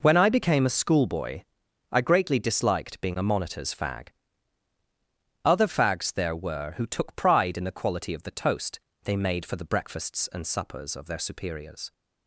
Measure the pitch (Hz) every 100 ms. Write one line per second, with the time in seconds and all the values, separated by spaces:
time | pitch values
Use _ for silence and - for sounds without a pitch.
0 | 151 170 202 240 - 147 131 - - 156
1 | 113 82 62 73 _ _ _ _ _ 123
2 | 127 180 185 135 - - 113 90 - -
3 | 92 90 101 104 85 - 69 - 76 58
4 | - _ _ _ _ _ _ _ _ _
5 | _ _ _ _ 147 185 214 - 113 92
6 | - - 87 82 90 76 73 95 117 -
7 | - - 185 151 92 92 90 - 110 87
8 | - 78 - - 147 98 - - _ _
9 | - 101 95 90 - 87 82 104 - 92
10 | - - - 90 82 - 90 65 73 69
11 | 78 82 - - 90 78 76 - - _
12 | _ _